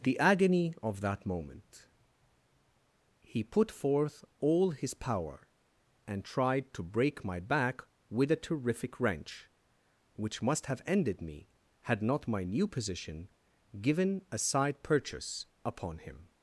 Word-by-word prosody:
The 130 -1 +3
agony 180 -3 +6
of 105 -2 -4
that 100 0 -2
moment! 85 -8 -8 1.3
He 115 - -4
put 215 - +3
forth 145 +1 +1 0.2
all 170 +6 +5
his 135 -3 -4
power 85 - -5 0.6
and 100 -2 -5
tried 130 +2 0
to - - -6
break 120 - 0
my 90 -2 -4
back 125 +7 +1 0.3
with 135 +8 +2
a 160 - +6
terrific 125 -6 -3
wrench 95 -12 -2 0.6
which 110 +1 -5
must 155 - +1
have 130 -2 -3
ended 190 +2 +2
me 80 -3 -12 0.3
had - - 0
not 130 +7 +1
my 105 -5 -1
new 105 - +1
position 95 - -6 0.5
given 185 - +2
a - - -4
side 140 0 +2
purchase 150 -4 -1 0.2
upon 80 -2 -6
him. - - -17
130 Hz, 135 wpm, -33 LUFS, 100-150 Hz, 1.3 s, agony